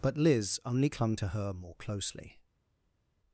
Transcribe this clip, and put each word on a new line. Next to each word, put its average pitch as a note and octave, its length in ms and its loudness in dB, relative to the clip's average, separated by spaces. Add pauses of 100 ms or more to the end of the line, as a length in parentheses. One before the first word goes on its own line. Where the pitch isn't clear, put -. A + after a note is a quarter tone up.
But C3+ 160 0
Liz C#3 480 4
only C3 240 2
clung A2+ 300 0
to G#2 120 -4
her G2 280 -4
more F2+ 220 -12
closely. - 640 -8 (920)